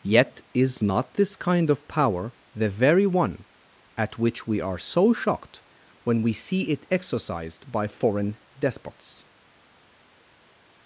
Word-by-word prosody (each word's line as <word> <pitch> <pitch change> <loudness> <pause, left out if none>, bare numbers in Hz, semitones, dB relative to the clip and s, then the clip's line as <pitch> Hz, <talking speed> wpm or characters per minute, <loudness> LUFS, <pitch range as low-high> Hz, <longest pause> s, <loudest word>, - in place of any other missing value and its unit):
Yet 115 +6 +4
is 130 0 +2
not 105 +4 0
this 200 -1 +1
kind 175 -4 +1
of 145 0 +1
power 115 - 0 0.2
the 110 0 +1
very 145 - +5
one 180 -2 0 0.5
at - - -2
which 115 0 -1
we 110 -2 0
are 95 -1 -4
so 195 - +4
shocked - - -3 0.4
when 115 -1 +2
we 115 0 +2
see 190 - -2
it 150 -3 -3
exercised 120 - -3
by 105 -3 -1
foreign 105 0 -1 0.2
despots? - - -5
125 Hz, 135 wpm, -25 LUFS, 105-175 Hz, 0.5 s, very